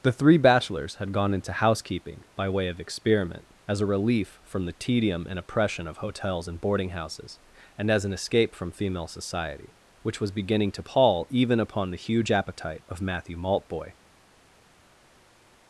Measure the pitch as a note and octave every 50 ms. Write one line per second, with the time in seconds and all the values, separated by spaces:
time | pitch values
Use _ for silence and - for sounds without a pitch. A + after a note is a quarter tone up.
0 | - C3 B2 - C#3 D3+ F3 E3 C3 B2+ B2 B2 - - G2+ D2 C#2 - - -
1 | G2+ G2 F#2+ G2+ G2+ G2+ G2+ F#2 - - G2 - A2 A2+ A2 - - - G2 E2+
2 | - E2+ D#2+ - - _ _ - F#2+ F#2+ F#2+ G2 F#2 F2+ E2+ F2 E2+ - - -
3 | _ A2+ A2 G#2 F#2+ E2+ E2 - - _ - _ _ - G#2 G2 G#2+ G2 G2+ G2
4 | G2+ A#2 B2 A2 F#2 - - - - - - G2 F2+ F2 E2+ _ - - B2 A#2+
5 | A2+ G#2 F2 E2+ E2+ - F#2+ F2+ - - - A2+ G#2+ G2+ - - E2+ D#2+ D#2 -
6 | - G#2+ - - - G2 F#2 E2+ E2 F2 E2+ E2+ - G2+ G2+ G2 F#2+ F2+ F#2 F2
7 | D#2+ D#2 - - - - - _ _ - - - - - _ - G#2 A2 G#2+ G#2
8 | G2 G2+ F#2+ F2+ - - - A#2 A2+ - - - F#2+ F2 - - G#2 F#2+ F#2 F2
9 | E2 - - E2+ - - - F2 D#2+ D#2 C#2+ - - - _ _ _ _ _ _
10 | - A2+ - - A2+ G2+ G2 G#2+ G2 F#2 A2 G#2+ G#2 G2 - - - - - C3+
11 | C3 A#2 F#2+ E2+ E2 - C3 B2 B2+ A#2+ B2 A2+ G#2+ - - A2 F#2+ F2+ F2+ -
12 | - - A2+ A#2 A2+ G#2 A2 G2 F#2+ - - - - E2 D#2+ - - - G2 F2+
13 | F#2+ F#2 F#2 E2+ - - E2 E2+ F2+ F#2+ G2 F#2 - _ - D#2+ D2+ - - _
14 | _ _ _ _ _ _ _ _ _ _ _ _ _ _ _ _ _ _ _ _
15 | _ _ _ _ _ _ _ _ _ _ _ _ _